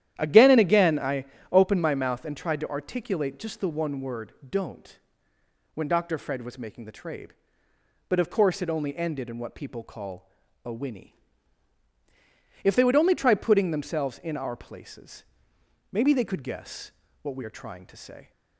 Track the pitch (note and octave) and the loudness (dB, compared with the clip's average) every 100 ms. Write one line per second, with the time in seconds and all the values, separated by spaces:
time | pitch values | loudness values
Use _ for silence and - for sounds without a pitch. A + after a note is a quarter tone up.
0 | _ - D#3 F#3 C4+ B3+ F3+ G#3 F3+ D3+ | _ -8 6 8 10 8 6 4 4 2
1 | C3+ C#3 - - - F#3 F#3+ F#3+ E3 C#3 | -2 -4 -6 -20 2 4 4 2 0 0
2 | C3 A#2+ D#3+ D3 F3 D3+ D#3 C#3+ - B3 | -2 -4 -8 -8 -4 -4 -4 -6 -6 -10
3 | - F3 C#3 C3+ A3 - F#3 D3+ D3+ C#3 | -6 -4 -4 -6 -12 -6 -6 -4 -4 -4
4 | C3 A#2 G#2+ _ C3 G3 E3 F2+ - - | -6 -8 -10 _ -6 -4 -4 -10 -20 -20
5 | _ _ _ _ _ _ _ - D3+ E3+ | _ _ _ _ _ _ _ -8 -2 -2
6 | E3 D#3 - C3 A#2+ - A2+ - G#2+ - | -2 -6 -4 -8 -8 -10 -12 -12 -16 -12
7 | E3+ C3+ - _ _ _ _ _ _ _ | -12 -12 -14 _ _ _ _ _ _ _
8 | _ F3 E3+ - G3+ - E3 D#3+ C#3+ C#3+ | _ 0 0 2 2 2 -4 -4 -4 -4
9 | E3+ C#3 A#2+ A#2 A#2 - C#3 A#2+ A2 - | -4 -4 -8 -8 -10 -10 -10 -10 -12 -10
10 | G2 F2+ _ _ _ _ A#2+ A#2 C3+ G#2 | -10 -10 _ _ _ _ -12 -8 -8 -8
11 | - _ _ _ _ _ _ _ _ _ | -18 _ _ _ _ _ _ _ _ _
12 | _ _ _ _ _ _ G3 G3 B3+ C#4 | _ _ _ _ _ _ 2 4 4 4
13 | E4+ F#4 C4 G#3+ - G3+ F#3 D3+ - D#3+ | 4 4 4 2 4 2 2 -4 -4 -4
14 | C#3 - E3 D3 C3 A#2+ - F#2+ - - | -4 -6 -8 -6 -6 -8 -12 -16 -16 -20
15 | - - _ _ _ _ _ _ _ F#3+ | -20 -20 _ _ _ _ _ _ _ 0
16 | C4 C4+ A3+ F3 B2+ F2 - - - _ | 2 2 0 -4 -6 -8 -10 -16 -16 _
17 | _ _ D3 C3 A2 - A#2 F#2 F2+ - | _ _ -8 -8 -10 -10 -14 -14 -16 -20
18 | - F#2 - _ _ | -18 -18 -20 _ _